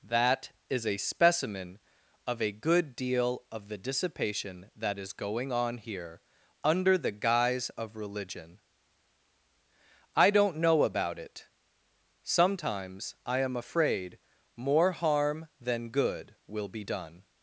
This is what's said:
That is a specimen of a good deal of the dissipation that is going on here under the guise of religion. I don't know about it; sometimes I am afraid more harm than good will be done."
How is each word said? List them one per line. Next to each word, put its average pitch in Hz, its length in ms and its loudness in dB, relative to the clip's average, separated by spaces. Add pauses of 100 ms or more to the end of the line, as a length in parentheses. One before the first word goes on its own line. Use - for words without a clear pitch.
That 120 480 2 (180)
is 123 160 -2
a 104 120 0
specimen 101 800 0 (460)
of 120 160 -2
a 107 100 2
good 151 440 0
deal 127 560 0
of 104 160 -8
the 104 100 -6
dissipation 104 960 -4
that 104 220 -4
is 95 160 -10
going 113 380 -4
on 120 260 0
here 90 440 -10 (420)
under 185 340 4
the 131 140 0
guise 120 600 2
of 110 240 -8
religion. 101 640 -8 (1600)
I 175 140 6
don't 202 280 4
know 165 260 4
about 95 340 0
it; - 300 -14 (760)
sometimes 107 920 -2 (100)
I 127 140 -2
am 131 160 -2
afraid 120 640 -2 (360)
more 147 360 4
harm 151 580 0 (100)
than 117 300 -2
good 104 460 -2 (120)
will 104 200 -4
be 107 160 -8
done." 92 440 -8 (180)